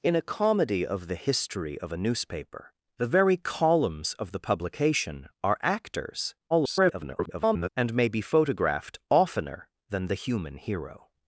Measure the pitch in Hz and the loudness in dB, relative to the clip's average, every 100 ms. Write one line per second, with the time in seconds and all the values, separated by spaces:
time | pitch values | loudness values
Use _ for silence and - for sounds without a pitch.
0 | 170 170 - - 214 214 131 95 85 98 | 2 0 -2 0 2 4 2 0 0 -4
1 | 87 90 - 131 - 101 78 73 82 82 | -4 -4 -2 -2 -4 -6 -6 -6 -6 -2
2 | 104 120 - 78 71 - - _ _ _ | -2 -2 -4 -8 -8 -16 -18 _ _ _
3 | 120 175 196 180 - - 160 165 110 76 | 2 4 4 2 -2 0 4 4 2 -2
4 | 78 - 90 98 - 95 87 - 151 151 | -8 -6 -8 -6 0 0 0 0 0 2
5 | - 69 69 _ 95 - 151 208 - - | -2 -8 -14 _ 0 2 0 -2 -6 -8
6 | - - - - _ 165 143 - 185 90 | -8 -8 -10 -12 _ 0 2 4 2 2
7 | 76 - - - 220 214 87 - 120 120 | -8 -6 -6 0 0 0 -2 -2 0 2
8 | 120 110 - 160 147 98 82 73 - - | 2 0 2 2 2 2 2 0 -6 -20
9 | _ 147 185 - 73 71 - _ _ 98 | _ 4 4 0 -4 -10 -16 _ _ -4
10 | 90 98 - 117 78 69 - 95 69 53 | -2 -4 -2 -2 -4 -8 -6 -6 -6 -14
11 | _ _ | _ _